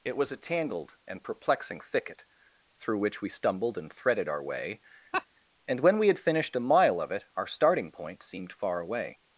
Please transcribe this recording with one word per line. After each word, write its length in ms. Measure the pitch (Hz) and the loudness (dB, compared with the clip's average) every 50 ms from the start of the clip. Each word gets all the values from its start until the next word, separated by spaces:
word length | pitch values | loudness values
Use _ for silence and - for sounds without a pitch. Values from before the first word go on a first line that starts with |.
| _ | _
It 140 | 127 117 | -4 0
was 140 | 131 143 131 | 0 0 0
a 60 | 139 | 0
tangled 600 | - - - 170 170 160 131 101 85 73 - - _ _ | -8 -4 -2 -2 0 0 -2 -4 -6 -6 -8 -16 _ _
and 180 | - - - - | -12 -12 -10 -8
perplexing 560 | - 110 - - - 139 - - - - 80 | -8 -8 -4 2 2 2 2 0 -10 -10 -10
thicket, 460 | - - - 127 - - - - - _ _ _ _ _ _ _ _ _ | -10 -2 -2 -2 -2 -2 -16 -18 -20 _ _ _ _ _ _ _ _ _
through 260 | _ - - - 110 101 | _ -8 -4 -2 0 2
which 220 | 101 104 - - | 0 0 -2 -2
we 80 | 104 101 | -6 -6
stumbled 480 | - - - 110 95 95 107 120 107 | -6 0 0 0 0 0 -2 -2 -4
and 160 | 90 80 76 | -6 -10 -10
threaded 360 | - - - 127 120 107 85 73 | -16 0 0 2 2 2 0 -2
our 140 | 76 73 | -4 -4
way, 380 | 69 71 69 62 62 85 107 - _ - - - _ - - 370 - _ _ _ _ _ _ _ _ - | -4 -6 -6 -4 -6 -6 -8 -10 _ -20 -20 -20 _ -6 -6 -6 -6 _ _ _ _ _ _ _ _ -4
and 120 | 131 127 | -2 4
when 180 | 135 180 208 214 | 6 4 6 6
we 100 | 214 202 | 4 4
had 120 | 185 - | 4 4
finished 360 | - 170 156 160 151 - - | 2 0 2 2 0 0 -2
a 40 | 127 | -4
mile 380 | 120 127 151 180 185 135 92 85 | 2 4 6 6 6 6 4 2
of 140 | 76 67 | -2 -4
it, 140 | 92 101 - _ _ | -4 -6 -6 _ _
our 100 | - 98 | -6 -4
starting 460 | - - - 156 156 180 151 - 80 | -4 0 4 4 4 4 2 -2 -6
point 300 | - - 85 80 92 _ | -10 -12 -12 -12 -10 _
seemed 300 | - - - 92 92 85 | -10 -8 -8 -10 -10 -12
far 280 | - - - 95 87 87 | -10 -4 -4 -2 -2 -2
away. 400 | 85 90 113 120 92 62 58 _ _ _ _ | -4 -4 -6 -6 -6 -8 -10 _ _ _ _